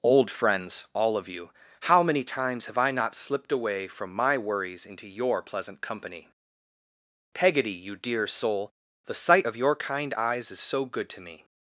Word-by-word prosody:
Old 135 -1 +6
friends, 90 -4 0
all 110 0 +2
of - - -4
you, 90 -2 -10 0.3
how 175 +1 +7
many 155 -5 +2
times 125 -2 -3
have - - -10
I 125 +2 +5
not 130 -2 0
slipped 140 0 -5
away 100 -5 -1
from 95 - -10
my 135 +9 +3
worries 100 -7 -3
into 100 0 -15
your 120 +6 -1
pleasant - - -8
company! - - -9 1.1
Peggotty, 145 - +4
you 95 +2 -10
dear 115 +3 -2
soul, 105 -1 -2 0.3
the - - -6
sight 175 +2 +6
of 115 -7 -3
your 140 +4 +3
kind 140 -3 -3
eyes 115 +2 -1
is - - -7
so 135 0 -1
good 130 - -6
to - - -11
me. 85 -3 -16
115 Hz, 180 wpm, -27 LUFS, 100-135 Hz, 1.1 s, how